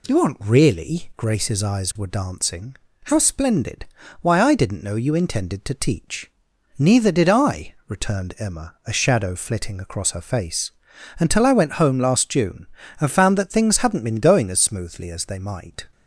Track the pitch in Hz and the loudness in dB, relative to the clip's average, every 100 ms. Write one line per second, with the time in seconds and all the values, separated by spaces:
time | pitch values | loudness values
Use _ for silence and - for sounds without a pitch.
0 | - 302 269 - 101 123 156 85 78 165 | 0 0 0 -2 2 6 6 4 -6 -6
1 | - - 110 110 - 101 101 101 95 - | -8 -6 -4 -2 -2 -2 -4 -4 -6 -6
2 | 95 104 95 92 - 87 113 - _ _ | -6 -6 -8 -6 -6 -6 -14 -18 _ _
3 | - 302 - - 269 196 - - - _ | 0 2 2 0 0 0 -2 -8 -18 _
4 | - - 170 170 254 302 110 101 101 107 | -20 -4 2 4 4 4 2 -2 -6 -4
5 | 131 160 175 107 90 98 - 135 - 104 | 0 0 0 -2 -6 -8 -6 -4 -2 -4
6 | _ - - _ _ _ _ - 151 247 | _ -14 -14 _ _ _ _ 0 4 6
7 | 214 165 170 220 294 78 78 _ _ 104 | 4 2 4 4 2 -2 -12 _ _ -8
8 | - 98 90 - 104 82 82 _ - - | -4 -4 -6 -8 -8 -8 -14 _ -6 -2
9 | - 120 95 92 - 117 - 98 95 107 | 2 0 0 -6 -6 -4 -4 -8 -10 -6
10 | 92 90 - 127 85 - - _ _ - | -4 -6 -4 -4 -4 -8 -8 _ _ -20
11 | - - 165 214 254 247 151 - 151 131 | -20 -2 2 4 6 4 2 2 2 2
12 | 127 127 - 143 98 82 - - - - | 0 0 0 -2 -2 -6 -18 -20 -20 -4
13 | 147 - 190 196 - 220 220 202 240 170 | 0 4 4 2 0 0 2 2 0 -2
14 | 113 110 143 190 98 92 - 98 87 - | -4 2 4 4 2 0 -2 -2 -10 -12
15 | 87 85 - 98 98 95 85 - - _ | -12 -10 -10 -8 -8 -10 -12 -18 -18 _